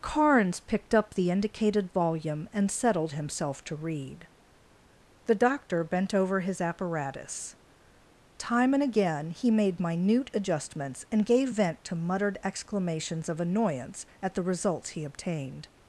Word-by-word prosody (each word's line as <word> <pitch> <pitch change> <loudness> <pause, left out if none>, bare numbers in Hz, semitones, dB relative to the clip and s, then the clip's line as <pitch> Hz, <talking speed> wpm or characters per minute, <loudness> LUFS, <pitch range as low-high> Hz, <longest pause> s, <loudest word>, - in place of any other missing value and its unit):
Carnes 280 -12 +4
picked 220 +1 -1
up 215 -1 +3
the 185 -2 +1
indicated 210 0 +1
volume 165 -2 -1
and 200 -3 +1
settled 185 - +2
himself 150 -1 -5
to 160 - -6
read. 155 -3 -8 1.0
The 230 - +6
Doctor 245 -7 +2
bent 180 +5 -1
over 195 0 +3
his 190 0 -3
apparatus. 170 -5 -4 0.8
Time 245 +3 +3
and 275 - +4
again 185 - +1
he 230 +8 +1
made 200 -5 +3
minute 190 +9 +2
adjustments 155 - -3
and 215 -2 +3
gave 250 +5 +4
vent 210 -9 0
to 180 - -6
muttered 190 +4 -1
exclamations 170 -5 -3
of 170 0 -3
annoyance 175 - -1 0.2
at 190 -1 -3
the 195 - -1
results 180 -1 -1
he 160 - -7
obtained. 145 -1 -7
185 Hz, 140 wpm, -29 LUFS, 160-215 Hz, 1.0 s, The